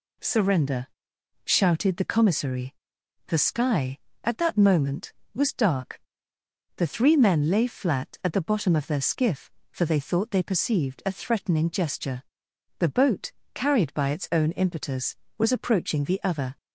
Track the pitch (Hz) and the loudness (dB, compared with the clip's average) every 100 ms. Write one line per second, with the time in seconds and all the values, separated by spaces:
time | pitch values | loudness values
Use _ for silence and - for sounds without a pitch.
0 | _ _ - 226 196 190 139 127 127 _ | _ _ -4 0 2 2 0 -2 -6 _
1 | _ _ _ _ - - 190 165 196 180 | _ _ _ _ -4 2 2 2 0 -2
2 | - 226 214 - 135 127 127 _ _ _ | -2 2 2 2 -4 -4 -6 _ _ _
3 | _ _ - 160 - - 254 185 131 135 | _ _ -4 -2 -2 -2 0 0 -2 -8
4 | - - - 233 339 208 202 175 135 139 | -16 -6 -4 -2 0 4 4 4 0 -4
5 | - - - 220 285 - 202 135 - - | -10 -20 -14 -4 -4 0 0 0 -8 -18
6 | _ _ _ _ _ _ _ - 170 - | _ _ _ _ _ _ _ -4 -4 2
7 | 262 320 220 160 147 202 247 - 180 135 | 4 6 4 4 2 2 0 -2 -2 -2
8 | 131 - 180 196 165 214 - 160 143 147 | -4 -6 -2 -2 -2 0 2 0 0 -2
9 | - - 247 147 - - _ - 160 156 | -2 0 -2 -2 -10 -20 _ -4 0 0
10 | - 170 208 190 - 190 - 214 135 - | 0 -2 0 -2 -2 -4 0 0 -2 -4
11 | 196 - - 226 - 156 165 - 160 - | -8 -8 -4 -4 0 0 0 -2 -4 -4
12 | 139 127 _ _ _ _ _ _ 147 - | -8 -8 _ _ _ _ _ _ 0 2
13 | 277 196 - _ _ - 277 277 156 - | 2 2 -6 _ _ -4 0 2 0 0
14 | 139 156 - 170 156 175 185 160 - 131 | -2 -2 -2 0 0 0 -2 -2 -6 -4
15 | - - - - 226 262 - 202 - 147 | -6 -10 -20 -2 0 0 0 -2 0 -2
16 | 143 190 196 156 131 - _ | 0 -2 -2 -2 -4 -8 _